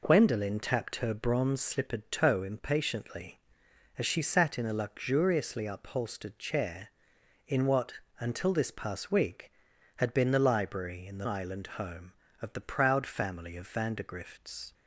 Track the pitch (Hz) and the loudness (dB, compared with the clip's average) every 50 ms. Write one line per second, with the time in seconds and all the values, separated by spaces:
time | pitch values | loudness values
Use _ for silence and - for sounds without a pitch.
0 | - - 156 196 233 185 123 104 101 101 104 107 - - 127 117 - - - - | 6 8 8 8 8 8 6 2 0 0 -2 -2 0 0 -2 -2 -2 -4 -4 -2
1 | - 113 107 107 - 120 120 123 131 135 135 131 - - - - 127 _ - 107 | -2 -2 -2 0 2 2 2 4 2 2 2 0 -2 -2 -2 -2 -2 _ -6 -8
2 | - _ - - - 147 113 92 95 98 107 - - - 147 156 - - - 107 | -6 _ 0 4 4 4 4 4 0 -4 -8 -8 -2 0 0 0 0 -2 -4 -4
3 | - - - 87 92 92 - _ _ _ _ _ _ _ _ _ _ _ _ - | -8 -8 -12 -12 -12 -12 -16 _ _ _ _ _ _ _ _ _ _ _ _ -4
4 | 120 - - 170 147 - - 185 170 147 - - 117 113 107 107 104 - _ - | -4 0 0 0 0 2 4 4 4 4 2 -2 -2 0 0 -2 -2 -4 _ -10
5 | - 127 131 147 175 190 180 151 - - - 117 107 104 98 - - - - 131 | -2 0 2 4 4 4 2 2 0 -2 -6 -4 -4 -4 -6 -8 -12 -6 -4 -4
6 | 117 107 - - - 104 - _ - - - 147 117 87 82 87 107 - _ _ | -4 -4 -8 -10 -12 -12 -12 _ -6 -2 0 0 0 -2 -6 -10 -14 -16 _ _
7 | _ _ _ _ _ _ _ _ _ - 143 131 131 135 135 131 - - - - | _ _ _ _ _ _ _ _ _ -2 0 2 4 4 4 4 2 -2 -12 -18
8 | - _ _ - 117 120 117 - - 185 185 165 131 - - - - 110 98 - | -20 _ _ -4 -4 -4 -2 0 0 2 2 2 0 0 -4 -6 -6 -6 -6 -6
9 | - - 202 202 139 87 - - - - _ _ _ _ _ _ _ _ _ - | -4 0 2 2 2 2 -2 -12 -20 -20 _ _ _ _ _ _ _ _ _ -2
10 | 127 120 - 131 127 127 135 135 135 131 117 107 101 92 - 95 92 87 90 90 | -2 2 4 2 4 4 4 6 6 6 4 4 0 -2 -4 -6 -6 -6 -8 -10
11 | 90 98 98 98 98 113 104 98 92 90 95 98 92 - - - 104 87 85 85 | -12 -12 -10 -6 -4 -4 -4 -4 -4 -6 -6 -6 -8 -8 -6 -6 -6 -6 -6 -12
12 | 87 90 _ _ _ _ _ _ - 104 _ - - - - - 139 131 131 139 | -14 -18 _ _ _ _ _ _ -12 -8 _ -10 -10 -6 0 2 4 4 4 2
13 | 131 - - - 110 95 92 85 85 85 85 87 87 - - 113 110 113 113 104 | 0 -2 -4 -4 -2 -2 -4 -8 -10 -10 -10 -10 -12 -6 -4 -2 -2 -2 -2 -4
14 | 98 - - 90 85 - - - _ - - - - - _ _ _ | -6 -8 -8 -10 -10 -12 -18 -18 _ -14 -12 -12 -14 -16 _ _ _